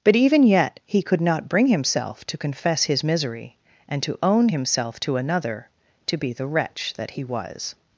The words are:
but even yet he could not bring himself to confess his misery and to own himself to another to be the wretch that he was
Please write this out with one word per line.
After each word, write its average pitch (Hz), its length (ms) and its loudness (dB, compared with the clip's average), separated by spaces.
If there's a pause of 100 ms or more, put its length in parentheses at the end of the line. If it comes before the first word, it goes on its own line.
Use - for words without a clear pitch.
but 208 120 6
even 269 280 6
yet 190 420 4
he 202 160 0
could 175 200 0
not 160 280 0
bring 226 180 2
himself 131 580 -2
to - 120 -10
confess 151 480 -2
his 143 180 0
misery 127 520 -4 (320)
and 143 160 -4
to 151 200 -6
own 226 260 4
himself 131 540 -2
to 135 160 -2
another 127 520 -4 (380)
to 165 100 -4
be 131 160 -4
the 131 140 -6
wretch - 500 -4
that - 140 -8
he 139 140 -8
was 117 500 -8 (220)